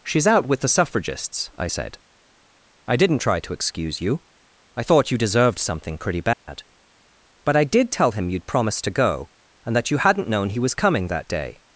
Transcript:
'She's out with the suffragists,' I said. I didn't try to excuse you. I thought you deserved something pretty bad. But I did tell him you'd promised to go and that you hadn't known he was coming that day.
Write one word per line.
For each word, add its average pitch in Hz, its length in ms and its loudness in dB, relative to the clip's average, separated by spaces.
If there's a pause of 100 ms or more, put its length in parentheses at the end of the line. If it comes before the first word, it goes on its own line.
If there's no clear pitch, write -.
'She's 156 240 0
out 208 180 4
with 131 160 0
the 139 60 0
suffragists,' - 880 -2
I 90 100 -4
said. 67 340 -6 (880)
I 123 100 0
didn't 160 220 4
try 92 220 0
to - 120 -10
excuse 78 480 -6
you. 110 220 -2 (540)
I 120 60 -4
thought 147 300 4
you 127 60 0
deserved 113 420 2
something 82 380 -6
pretty 87 240 -4
bad. - 420 -4 (840)
But 147 120 2
I 151 80 4
did 233 260 2
tell 131 220 2
him 98 160 -2
you'd 90 180 -4
promised 113 380 -2
to 101 60 -2
go 87 400 0 (340)
and 117 100 -2
that 120 160 0
you 147 60 2
hadn't 190 320 2
known 101 220 0
he 110 80 -4
was 127 160 -2
coming 123 340 0
that 82 180 -4
day. 71 320 -6 (160)